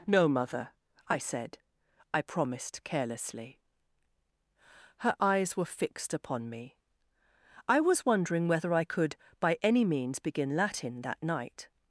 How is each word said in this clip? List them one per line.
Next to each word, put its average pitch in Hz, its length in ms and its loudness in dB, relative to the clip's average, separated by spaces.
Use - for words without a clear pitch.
"No, 190 200 6
mother," 127 420 0
I - 100 0
said. - 420 -8
I 156 80 0
promised - 640 -4
carelessly. 117 760 -8
Her - 220 0
eyes 196 380 2
were 180 80 0
fixed - 480 -6
upon 120 360 -6
me. 117 280 -14
I 262 120 6
was 339 260 4
wondering 170 420 2
whether 170 260 2
I 165 100 4
could 160 320 -2
by 170 220 2
any 233 240 4
means 135 340 0
begin 143 360 -2
Latin 151 460 -4
that 123 220 -6
night. 160 460 -6